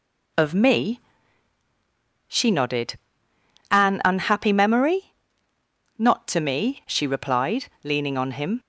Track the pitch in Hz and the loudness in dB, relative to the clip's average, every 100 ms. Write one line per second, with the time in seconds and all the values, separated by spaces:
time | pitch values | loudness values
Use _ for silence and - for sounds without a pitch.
0 | _ _ _ - 151 180 262 147 160 240 | _ _ _ 0 0 2 2 2 -2 -6
1 | _ _ _ _ _ _ _ _ _ _ | _ _ _ _ _ _ _ _ _ _
2 | _ _ _ - 240 165 123 120 117 - | _ _ _ -2 0 2 0 -2 -6 -12
3 | _ _ _ _ _ _ _ 202 196 196 | _ _ _ _ _ _ _ 2 2 2
4 | 180 185 - 208 220 202 202 233 285 381 | 0 0 0 0 2 2 2 2 2 0
5 | _ _ _ _ _ _ _ _ _ - | _ _ _ _ _ _ _ _ _ -2
6 | 233 - - 170 151 135 226 277 - - | 0 0 -2 -4 -2 -2 -4 -6 -8 -4
7 | 143 135 - 123 139 247 - _ 147 147 | -2 -2 0 0 0 -4 -8 _ -4 -4
8 | 143 131 131 127 156 240 | -2 -4 -4 -4 -6 -4